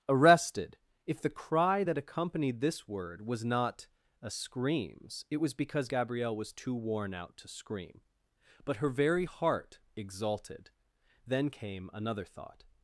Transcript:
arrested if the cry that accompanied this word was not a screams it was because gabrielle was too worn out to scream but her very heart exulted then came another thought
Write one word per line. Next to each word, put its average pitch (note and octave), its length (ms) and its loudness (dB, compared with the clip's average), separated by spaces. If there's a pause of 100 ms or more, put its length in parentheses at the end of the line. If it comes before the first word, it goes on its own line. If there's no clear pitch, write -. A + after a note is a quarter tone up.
arrested C#3 680 6 (280)
if - 160 -4
the D3+ 80 2
cry F3+ 540 2
that E3+ 160 0
accompanied D3 640 -2
this - 260 -2
word F#2 380 -6
was A2+ 180 -2
not A#2+ 440 0 (340)
a A2 100 -8
screams - 1000 -4
it D3 80 -2
was D3+ 160 0
because C#3+ 360 -2
gabrielle A#2+ 480 -2
was A2 180 -6
too B2+ 220 -4
worn G#2+ 380 -2
out F2 240 -10
to - 100 -18
scream - 540 -10 (640)
but C3+ 120 -2
her C#3 120 0
very D#3 360 2
heart D#3+ 560 -2 (180)
exulted G#2 760 -4 (560)
then C3+ 220 2
came G2 440 -8
another G#2+ 320 -4
thought - 400 -16 (180)